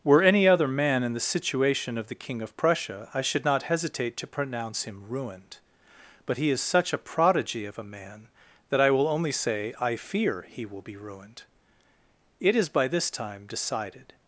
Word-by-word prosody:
Were 150 +3 +7
any 190 +1 +7
other 180 -5 +6
man 135 -1 +1
in 120 -1 -2
the 120 - -5
situation 135 -6 0
of 110 -1 -6
the - - -9
King 120 -4 -8
of 110 0 -10
Prussia, 160 -10 0
I 135 - -1
should 135 +2 -1
not 140 -2 +2
hesitate 165 -8 -3
to - - -6
pronounce 120 -6 -4
him 100 -2 -14
ruined; 110 -7 -9 0.7
but 125 - -2
he 150 +2 +1
is 135 -3 +1
such 180 +4 +2
a - - 0
prodigy 165 - +1
of 100 - -12
a 110 -3 -11
man, 105 +2 -16 0.4
that 135 0 +3
I 135 - +7
will 135 +1 +3
only 155 0 -1
say, 110 -3 -2
I 120 -1 0
fear 200 - -3
he 120 - -9
will 100 -2 -13
be 110 - -13
ruined. 100 +2 -16 1.0
It 195 +5 +3
is 215 -9 +2
by 130 - +2
this 170 +4 0
time 100 -3 -9
decided. - - -6
130 Hz, 195 wpm, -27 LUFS, 110-150 Hz, 1.0 s, Were